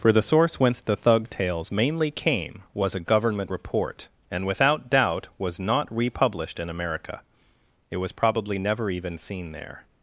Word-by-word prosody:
For 115 Hz, -, +7 dB
the 110 Hz, -1 st, +5 dB
source 160 Hz, +8 st, +4 dB
whence 125 Hz, -2 st, +4 dB
the 105 Hz, -, 0 dB
Thug 115 Hz, +1 st, +4 dB
tales 90 Hz, -4 st, -3 dB
mainly 150 Hz, +10 st, +1 dB
came 145 Hz, -, -1 dB
was 100 Hz, -1 st, -1 dB
a -, -, -2 dB
Government 105 Hz, +1 st, +1 dB
Report, -, -, -4 dB, 0.2 s
and 90 Hz, +2 st, -3 dB
without 135 Hz, +6 st, +3 dB
doubt 135 Hz, -1 st, +3 dB
was 90 Hz, -2 st, -4 dB
not 115 Hz, +8 st, 0 dB
republished 115 Hz, -8 st, -1 dB
in 85 Hz, -, -5 dB
America; 85 Hz, -1 st, -6 dB, 0.7 s
it -, -, -5 dB
was 95 Hz, 0 st, -3 dB
probably 110 Hz, -3 st, 0 dB
never 105 Hz, +1 st, -1 dB
even 90 Hz, -2 st, -6 dB
seen 90 Hz, -1 st, -7 dB
there. 80 Hz, -, -13 dB
105 Hz, 170 wpm, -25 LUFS, 90-120 Hz, 0.7 s, For